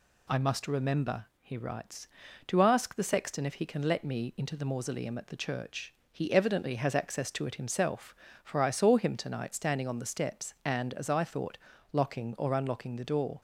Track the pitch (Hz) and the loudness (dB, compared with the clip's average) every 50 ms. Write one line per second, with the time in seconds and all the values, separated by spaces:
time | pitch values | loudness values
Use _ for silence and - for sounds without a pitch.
0 | _ _ _ _ _ - 131 131 135 135 135 - - - 143 139 131 135 139 147 | _ _ _ _ _ -2 0 2 2 2 0 0 -2 -2 0 0 2 2 2 2
1 | 139 127 - - 110 _ _ _ _ - 131 117 117 127 120 113 - _ - - | 2 0 -2 -6 -8 _ _ _ _ -10 -8 -6 -6 -6 -6 -8 -10 _ -14 -16
2 | - _ _ - - - - - - - - 180 190 220 247 240 - - - - | -16 _ _ -20 -20 -20 -20 -18 -6 2 6 8 8 8 8 6 2 -2 -4 -4
3 | 196 - - - - - - - 139 143 - - 156 - - 151 143 156 170 - | 0 2 2 0 0 -2 -4 -2 -2 -2 -2 -4 -6 -4 -2 0 2 2 0 0
4 | - 151 131 117 117 123 - - 139 - 160 143 143 135 135 127 120 - 127 123 | 0 -2 -2 -2 -2 -4 -4 -4 -4 -4 -4 -4 -2 -2 -2 -2 -2 -4 -4 -4
5 | 123 117 117 123 - - - - - - 135 123 117 - - - - - _ _ | -4 -4 -6 -6 -8 -10 -10 -8 -6 -4 -4 -6 -6 -8 -10 -12 -12 -12 _ _
6 | _ _ _ - 165 - - 190 190 226 208 180 180 135 127 110 143 143 127 143 | _ _ _ -6 -2 4 6 6 6 6 0 0 0 -2 -4 0 0 2 2 2
7 | - - - - 131 - - - 147 123 - - 131 120 - - 185 156 - - | 0 0 -4 -4 -4 -4 -4 -4 -4 -4 -4 -6 -6 -4 0 0 0 0 0 -6
8 | - - - _ - - - - _ - - 147 135 135 139 - - 208 247 233 | -10 -20 -20 _ -20 -20 -20 -20 _ -4 0 2 2 2 4 6 8 8 8 8
9 | - 151 135 - - 135 123 117 123 - - - - 156 143 135 131 127 120 120 | 4 0 -2 -2 -6 -6 -4 -4 -6 -6 -6 -2 0 0 0 0 -2 -4 -4 -4
10 | 120 - - - - 127 - _ - - - _ _ 143 131 123 123 123 - - | -6 -6 -4 -2 -4 -4 -4 _ -14 -14 -14 _ _ -2 0 0 -2 -4 -6 -6
11 | 135 - 147 160 165 - - 139 127 - - - - - - - _ _ - 147 | -2 0 0 0 0 -2 -4 -6 -6 -6 -8 -14 -20 -20 -20 -20 _ _ 2 2
12 | 139 - - 131 117 117 113 - 147 131 131 135 135 131 123 - - 131 120 120 | 2 2 -2 -6 -6 -6 -4 -2 0 0 2 0 0 -2 -4 -4 -6 -8 -8 -6
13 | 123 - 147 147 135 117 - - | -4 -2 0 0 0 -2 -6 -8